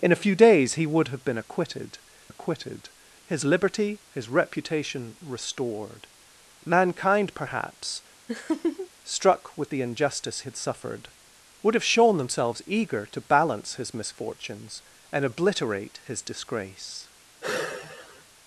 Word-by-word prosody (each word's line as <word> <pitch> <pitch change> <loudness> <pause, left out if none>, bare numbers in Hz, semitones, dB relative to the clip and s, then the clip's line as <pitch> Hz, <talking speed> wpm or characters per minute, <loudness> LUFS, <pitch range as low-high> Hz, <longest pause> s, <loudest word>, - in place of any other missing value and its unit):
In 175 - +5
a 170 - +5
few 205 -2 +4
days 200 - +9
he 160 +1 0
would 155 -2 +2
have 135 0 -9
been 135 -4 -2
acquitted 110 0 -6 0.3
acquitted; - - -8 0.3
his - - -3
liberty, 200 +6 +2
his 130 -5 -8
reputation 150 -6 -2
restored; 120 - -7 0.6
mankind 185 +2 +3
perhaps, - - -6 1.0
struck 185 -2 +2
with 145 - -5
the 140 -3 -3
injustice 120 -2 -2
had - - -12
suffered, - - -7 0.5
would 220 +3 +4
have 230 - +3
shown 230 -5 +7
themselves 120 -3 -1
eager 205 - -1
to - - -10
balance - - +3
his - - -8
misfortunes, 110 +1 -9 0.3
and 145 - +1
obliterate 135 - -1
his - - -6
disgrace. 95 0 -8
150 Hz, 115 wpm, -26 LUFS, 120-190 Hz, 1.0 s, days